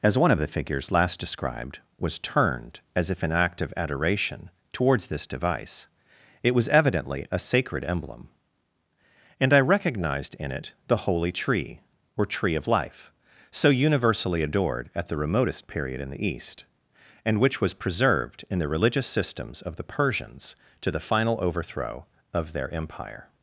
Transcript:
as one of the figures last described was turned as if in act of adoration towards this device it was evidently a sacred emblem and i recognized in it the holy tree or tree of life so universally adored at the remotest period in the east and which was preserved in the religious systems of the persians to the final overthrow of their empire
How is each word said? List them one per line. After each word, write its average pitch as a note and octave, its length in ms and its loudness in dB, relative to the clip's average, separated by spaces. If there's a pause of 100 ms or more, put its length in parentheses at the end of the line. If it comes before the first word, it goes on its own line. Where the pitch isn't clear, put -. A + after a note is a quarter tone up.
as G#2+ 140 4
one D3+ 140 6
of E2 100 4
the D2+ 80 0
figures C#2+ 460 -4
last F2 260 2
described A#1+ 600 -6 (200)
was E2+ 200 -2
turned C2 600 0 (160)
as F2+ 160 2
if F2+ 100 -4
in D#2+ 120 0
act F2 280 2
of D#2 140 -4
adoration E2 720 -2 (220)
towards B2+ 360 2
this D2+ 200 -4
device - 640 -4 (520)
it B2 140 2
was A#2 140 2
evidently E2+ 640 2
a F#2 60 0
sacred - 440 0
emblem C#2+ 460 -6 (1120)
and C3+ 120 4
i C#3+ 60 8
recognized A#2 800 0
in C#2 140 -4
it - 200 -10 (140)
the A2+ 160 2
holy F2 300 0
tree D#2 480 -4 (360)
or G#2 80 2
tree F#2 300 0
of D2+ 140 -2
life - 420 -2 (400)
so - 200 4
universally B2 720 4
adored D2+ 540 0
at F2 140 -4
the E2 80 -2
remotest E2 500 0
period C2 320 -4
in C2+ 120 -6
the G2+ 160 -4
east - 380 -6 (600)
and A2 160 2
which - 200 2
was F#2 120 2
preserved F2+ 760 0
in F#2+ 100 0
the D2+ 100 0
religious A2 380 2
systems C#2 560 -4
of E2+ 120 -6
the - 80 -10
persians G2+ 720 -4 (240)
to - 140 -2
the D2 80 -2
final A2+ 400 2
overthrow D2+ 640 -4 (280)
of E2 200 -2
their D2 200 -4
empire C2+ 560 -8 (140)